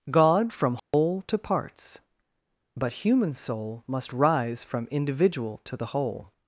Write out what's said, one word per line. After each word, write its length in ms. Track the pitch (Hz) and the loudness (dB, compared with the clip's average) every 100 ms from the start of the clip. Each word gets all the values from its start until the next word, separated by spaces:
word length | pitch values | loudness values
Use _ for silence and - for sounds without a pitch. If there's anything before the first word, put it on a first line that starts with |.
| - | 2
God 420 | 151 160 180 226 | 4 6 6 0
from 260 | - 135 | 0 0
whole 480 | 123 _ 147 160 190 | 0 _ 2 2 0
to 140 | - 214 | -4 -4
parts: 640 | - 180 - - - - _ _ _ _ _ _ _ - | 0 -2 -2 -16 -18 -18 _ _ _ _ _ _ _ -4
but 260 | 123 - | -4 0
human 300 | 208 254 185 | 2 4 2
soul 500 | 127 - 113 107 113 | -4 -6 -6 -6 -10
Must 280 | - 131 - | -6 -6 -4
rise 500 | 123 147 156 117 117 | 2 4 4 0 -6
from 240 | - 120 117 | -6 -6 -4
individual 680 | 143 143 135 185 147 110 107 | -2 -2 2 2 2 -6 -8
to 100 | - | -12
the 120 | 117 113 | -8 -4
whole. 440 | 143 131 - - _ | -2 -2 -4 -14 _